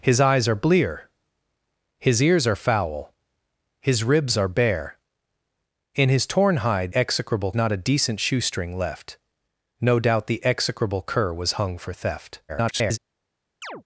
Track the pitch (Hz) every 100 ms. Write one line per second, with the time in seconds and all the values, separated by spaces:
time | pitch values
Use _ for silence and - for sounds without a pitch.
0 | - 120 135 135 113 104 156 180 104 73
1 | - _ _ _ _ _ _ _ _ _
2 | 135 113 147 180 117 101 - 110 85 76
3 | - _ _ _ _ _ _ _ - 117
4 | 113 151 135 110 95 90 120 87 73 -
5 | _ _ _ _ _ _ _ _ _ -
6 | 135 131 - - 196 160 117 98 92 123
7 | 123 - - 107 95 113 113 101 107 143
8 | - 107 - 127 - - 87 90 87 78
9 | - - _ _ _ _ _ _ 120 120
10 | 117 113 - 113 127 120 - - 110 95
11 | - 131 95 85 87 - 98 87 - 87
12 | 98 76 - - _ 73 113 - 107 107
13 | _ _ _ _ _ _ - 359